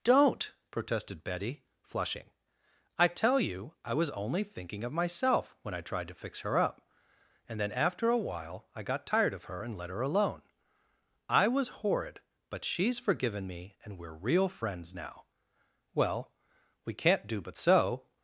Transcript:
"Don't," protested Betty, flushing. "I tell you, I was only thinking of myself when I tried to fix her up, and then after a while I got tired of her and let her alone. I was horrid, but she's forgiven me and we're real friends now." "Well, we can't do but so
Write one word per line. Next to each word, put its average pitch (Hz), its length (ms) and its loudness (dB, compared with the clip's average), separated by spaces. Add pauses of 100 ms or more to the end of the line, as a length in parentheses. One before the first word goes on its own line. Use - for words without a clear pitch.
"Don't," 269 500 6 (180)
protested 107 520 -4
Betty, 98 400 -6 (200)
flushing. - 480 -6 (640)
"I 175 120 4
tell 247 320 2
you, 104 420 -4
I 117 120 -4
was 156 160 2
only 127 340 -2
thinking 101 400 -8
of 123 80 -6
myself 175 720 0
when 98 120 -4
I 87 60 -4
tried 87 260 -4
to 87 80 -12
fix - 260 -10
her 110 160 0
up, - 320 0 (600)
and 110 100 -6
then 104 140 0
after 175 360 0
a 240 80 2
while 90 580 -6
I 110 80 -8
got 131 240 -4
tired 208 260 2
of 90 120 -10
her 92 180 -8
and 117 120 -6
let 87 140 -8
her 95 120 -4
alone. 143 420 0 (880)
I 151 160 6
was 254 340 0
horrid, 98 400 0 (300)
but 95 120 -6
she's 233 360 0
forgiven 107 480 0
me 90 360 -8
and 101 140 -8
we're 82 160 -8
real 139 360 2
friends 90 440 -6
now." 82 320 -10 (680)
"Well, 110 360 0 (540)
we 113 80 -4
can't 175 340 4
do 104 140 -2
but 90 160 -10
so 131 540 2 (140)